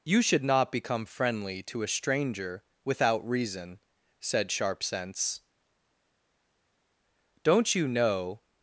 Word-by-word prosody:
You 210 +9 +4
should 210 - +4
not 135 -1 +3
become 120 -2 -3
friendly 105 -7 -2
to 115 -3 -6
a - - -3
stranger 105 -11 -2 0.2
without 115 -4 +1
reason," 100 -7 -4 0.4
said - - 0
Sharp - - -1
sense." 95 +1 -2 2.0
Don't 220 +9 +5
you 165 -7 +1
know 105 -5 0
115 Hz, 110 wpm, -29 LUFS, 95-135 Hz, 2.0 s, Don't